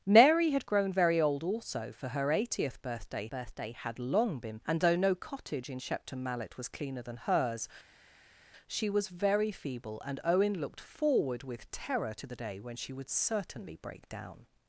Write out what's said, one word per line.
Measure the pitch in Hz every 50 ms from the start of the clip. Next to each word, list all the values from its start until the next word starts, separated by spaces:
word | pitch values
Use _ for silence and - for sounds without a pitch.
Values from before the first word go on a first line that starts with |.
| _
Mary | 196 202 220 254 294 320 330 339 320
had | 277 277 -
grown | - 208 202 196 190
very | 180 185 180 170 170 165
old | 156 147 143 143 156
also, | 175 214 233 - - - 120 110 117
for | 113 - -
her | 123 113 143 139 139
eightieth | 151 185 240 - - - 160 131 - -
birthday | - 127 117 110 - - - 113 104 113
birthday | 143 127 123 - - - 123 110
had | 120 - - 120 113
long | - 123 127 151 208 247 226 160 123
been | 110 110 110 110 _
and | - 160 160
though | 170 170 170
no | 175 190 196 185
cottage | - - - 285 262 - - - 131 123 -
in | 131 127
Shepton | - - - - _ - 139 131
Mallet | 127 127 123 120 110 - -
was | - 120
cleaner | - - - 151 135 135 127
than | 117 123 117
hers, | 117 - - 185 160 135 120 117 113 - - - - - - - - - - - - - - - - - - - - _
she | _ - - 220 208
was | 196 208 202
very | - 180 175 196 196 196 214 214 220
feeble, | 202 - - 147 127 120 - 107 107 107
and | - 143 139 135 -
Owen | 165 175 190 202 208 208 175
looked | 147 - - -
forward | - - - - 302 302 277 220 156 131 123 120 135
with | 131 120 117 - -
terror | - - - - 277 226 143 110 107
to | - -
the | 123 123
day | - 120 107 98 98
when | 113 123 117
she | - - -
would | 135 131 131 -
certainly | - - - - 226 208 185 - - - - - 80
break | - - 104 98 - - _
down. | - 101 101 95 85 85 117 _ _ _ _